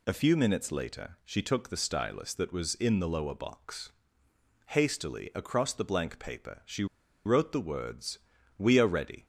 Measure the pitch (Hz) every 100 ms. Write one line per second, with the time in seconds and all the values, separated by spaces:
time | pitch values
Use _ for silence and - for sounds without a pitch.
0 | - 95 147 165 113 - - 71 64 -
1 | - - - 104 - 127 - 87 - 76
2 | 55 50 - - 90 90 80 - 117 104
3 | 87 80 73 67 - - - - - _
4 | _ _ _ _ _ _ _ 147 151 -
5 | 76 58 - 87 - 123 139 - 95 92
6 | 82 - - 64 - - - - 101 _
7 | _ _ 104 127 160 147 85 71 60 58
8 | - - _ _ _ - 104 127 113 85
9 | 65 -